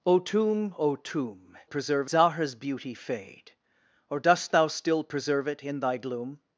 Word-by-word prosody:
O 180 0 +6
Tomb, 210 +2 +1
O 150 -2 +2
Tomb! 115 - -7
preserve 140 -1 -2
Zahra's 160 -3 +4
beauty 130 +1 -7
fade, 110 - -9 0.6
Or 145 0 -4
dost 175 +1 +5
thou 160 -3 +6
still 160 0 0
preserve 145 0 -1
it 145 -1 -6
in 140 0 -6
thy 130 -1 0
gloom? 130 +2 -8
145 Hz, 155 wpm, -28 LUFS, 135-165 Hz, 0.6 s, O